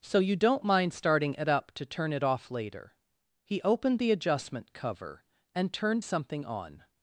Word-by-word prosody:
So 205 - +2
you 195 +1 +3
don't 230 +8 +4
mind 190 -4 +4
starting 155 -5 +2
it 155 +1 -5
up 145 -2 +2
to 145 - -8
turn 155 +4 -3
it 140 0 -2
off 130 -3 0
later." 110 -4 -8 0.5
He 200 -2 -4
opened 240 +5 +3
the 235 -2 +3
adjustment 155 -9 -1
cover - - -8 0.3
and 180 0 -1
turned 215 0 0
something 150 -5 -4
on. 85 - -9
170 Hz, 180 wpm, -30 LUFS, 145-205 Hz, 0.5 s, don't